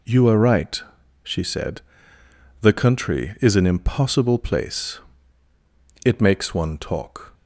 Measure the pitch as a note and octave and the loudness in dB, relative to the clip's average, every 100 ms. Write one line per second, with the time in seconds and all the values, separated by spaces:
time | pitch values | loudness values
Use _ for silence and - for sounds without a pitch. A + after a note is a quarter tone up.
0 | - B2+ A#2+ A2 A#2+ G#2 D#2+ - - _ | 0 4 4 4 4 2 -2 -12 -14 _
1 | _ _ - - F2 - C2 - _ _ | _ _ -10 -8 -6 -6 -8 -10 _ _
2 | _ _ _ _ - _ A2 G#2 A#2+ B2+ | _ _ _ _ -20 _ 2 4 0 0
3 | - C#2+ C2+ G#2 A#2+ G2 F2+ F2+ - - | -2 -4 -6 0 2 4 2 2 -2 -2
4 | C3+ - B2 A#2+ - C#2+ - - - - | 0 0 0 -2 -2 -4 -4 -10 -12 -14
5 | - _ _ _ _ _ _ _ _ _ | -20 _ _ _ _ _ _ _ _ _
6 | B2 A2 G2+ G2 - F2 D#2+ D#2 - D#2 | -2 2 2 2 -2 -4 -4 -6 -8 -8
7 | - - - _ | -8 -18 -20 _